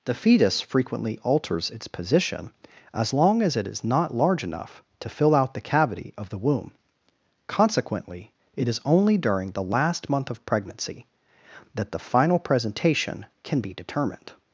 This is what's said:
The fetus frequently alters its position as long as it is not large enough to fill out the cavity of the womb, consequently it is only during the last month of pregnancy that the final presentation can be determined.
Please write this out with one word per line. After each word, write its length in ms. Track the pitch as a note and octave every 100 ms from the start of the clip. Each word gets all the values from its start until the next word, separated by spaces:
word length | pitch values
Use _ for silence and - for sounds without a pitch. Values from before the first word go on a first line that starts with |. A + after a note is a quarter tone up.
The 80 | -
fetus 480 | A#2+ A3 A#3 G#2 -
frequently 580 | - C3 B2+ A#2 A2 A2+
alters 460 | B2 D3+ - E2+ -
its 200 | A2 -
position 640 | - F2+ D#3+ - - - _ - - _
as 200 | - A2+
long 280 | C3+ F3 A3+
as 140 | G3+ A#2
it 120 | G2
is 160 | G2+
not 300 | A2 C3+ E3+
large 300 | A#2+ D#3 F#3+
enough 380 | F#2 D#2+ - - _ _
to 100 | -
fill 240 | - D3+
out 200 | D3+ C3
the 60 | -
cavity 540 | - D3 D3 F2+ - -
of 120 | G2
the 80 | G2
womb, 340 | B2 C3 - _ _ _ _ _ _ _ -
consequently 840 | - A3 - - G#2+ - F2+ G#2+ _ _ -
it 120 | A#2+
is 120 | A2+
only 340 | C#3 E3+ G#3 G#3
during 340 | A#2+ F#2+ F#2+
the 100 | G2
last 480 | F#2+ A#2 D#3 E3+ -
month 200 | C#3 C3
of 140 | A#2+ -
pregnancy 600 | A2 G2 - - F2+ - _ _ _ - - _
that 180 | - G2+
the 60 | E2
final 420 | - B2 D#3 F3
presentation 880 | - C3 A2+ G#2+ E3 D3 - - G2+ _
can 160 | - C#3+
be 140 | G#2
determined. 580 | - E2+ D3 B2 - - - _